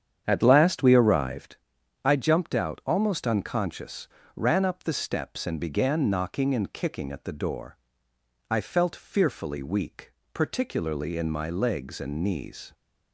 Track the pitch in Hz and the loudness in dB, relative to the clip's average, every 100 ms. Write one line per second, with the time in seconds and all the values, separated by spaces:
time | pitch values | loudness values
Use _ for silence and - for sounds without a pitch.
0 | _ _ - 101 123 139 175 - 131 127 | _ _ -2 4 8 8 6 4 6 8
1 | 110 82 65 67 - - _ _ _ _ | 6 4 0 -6 -12 -20 _ _ _ _
2 | 135 143 156 165 170 123 82 - - 175 | 0 2 2 2 2 -2 -2 -4 -2 0
3 | 214 185 123 107 - 117 95 - - - | 0 0 0 0 0 -2 -2 -4 -12 -12
4 | - _ - - 113 170 190 175 - 147 | -18 _ -18 -2 0 2 0 -2 -6 -6
5 | - 85 67 - 90 80 80 85 131 156 | -4 -6 -6 -8 -6 -4 -2 0 0 2
6 | 123 95 92 - 135 127 98 - - - | 0 0 -2 -2 0 0 -2 -4 -6 -4
7 | 69 71 - 76 87 64 58 - _ _ | -8 -6 -8 -4 -4 -4 -10 -18 _ _
8 | _ _ _ _ _ 113 - 175 175 - | _ _ _ _ _ -4 0 0 0 -2
9 | - 202 165 - 78 71 69 101 76 - | -4 0 0 0 -6 -6 -2 -2 -2 -10
10 | - _ _ - 156 - 254 117 78 76 | -20 _ _ -4 -2 -2 -2 -2 -2 -2
11 | 76 85 80 78 78 87 120 80 65 - | -4 -2 -2 -2 -4 -2 -2 -2 -6 -8
12 | 71 76 95 82 52 - - _ _ _ | -6 -2 -2 -2 -6 -14 -18 _ _ _
13 | _ | _